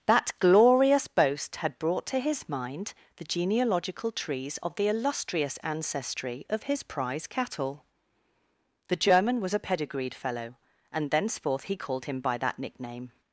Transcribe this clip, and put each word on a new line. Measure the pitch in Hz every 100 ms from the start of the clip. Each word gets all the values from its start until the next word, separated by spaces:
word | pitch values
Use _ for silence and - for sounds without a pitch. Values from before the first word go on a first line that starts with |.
| -
That | 233 - -
glorious | 180 196 240 254 269 277 -
boast | - 143 143 - -
had | 160 -
brought | 160 185 -
to | 262
his | 269 302 -
mind | 135 123 143 208 - _ _
the |
genealogical | 160 170 175 220 247 180 175 - 226
trees | - - 131 135 -
of | 170
the | - 208
illustrious | 220 262 285 - 170 143 -
ancestry | 156 156 156 143 - - 131 123 -
of | 220
his | - 277
prize | - - 127 143 -
cattle. | - 247 - 135 143 _ _ _ _ _ _ _ _ _ _ _
The |
German | 175 208 185 214 247
was | 190
a | 208
pedigreed | - 180 147 135 131
fellow, | - 131 120 117 123 _ _ _
and | 156 147
thenceforth | 156 214 - 151 135
he | - 196
called | - 131
him | 139 131
by | 127 123
that | 131 -
nickname. | 131 - 123 120 123 _ _